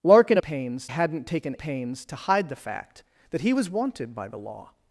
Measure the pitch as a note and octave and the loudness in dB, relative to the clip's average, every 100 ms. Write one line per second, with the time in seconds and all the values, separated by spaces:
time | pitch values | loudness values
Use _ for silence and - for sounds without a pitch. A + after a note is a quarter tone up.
0 | E3 G#3+ A#3 G#3+ D#3 C#3+ B2+ B2+ - C#3 | 10 8 8 2 2 -6 -6 -8 -6 -2
1 | E3 D#3 B2 E3 C#3+ B2 D3+ C3 B2 B2+ | -2 -2 -4 -6 -6 -8 -6 -6 -6 -10
2 | - C#3 - G3 E3+ C3+ G#2+ G#2 - - | -12 -10 0 0 0 -8 -10 -10 -12 -20
3 | _ _ _ D#3+ F#3+ C4 F#3+ G3 C4 - | _ _ _ -2 2 2 0 -2 -4 -6
4 | A#2+ A2+ G2+ G#2+ G#2 G#2+ - _ _ | -10 -8 -10 -12 -12 -14 -16 _ _